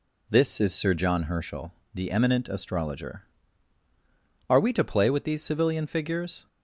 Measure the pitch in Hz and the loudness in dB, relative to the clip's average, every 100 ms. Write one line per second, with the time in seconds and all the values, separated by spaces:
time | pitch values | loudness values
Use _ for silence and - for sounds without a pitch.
0 | _ _ _ 107 139 - 101 - 101 85 | _ _ _ 4 4 2 0 2 0 2
1 | 90 87 82 85 - 71 82 _ _ 92 | 2 0 -2 -4 -6 -10 -12 _ _ -8
2 | 92 101 123 127 127 98 - 90 78 71 | -2 0 2 0 -2 -6 -2 -2 -2 -6
3 | 71 - _ _ _ _ _ _ _ _ | -10 -12 _ _ _ _ _ _ _ _
4 | _ _ _ _ - 127 214 254 139 107 | _ _ _ _ 2 4 4 0 0 2
5 | 104 139 156 151 - 151 165 160 156 165 | 4 2 -2 -6 -4 -2 0 -2 -4 -4
6 | 156 170 175 - - _ | -4 -6 -6 -12 -16 _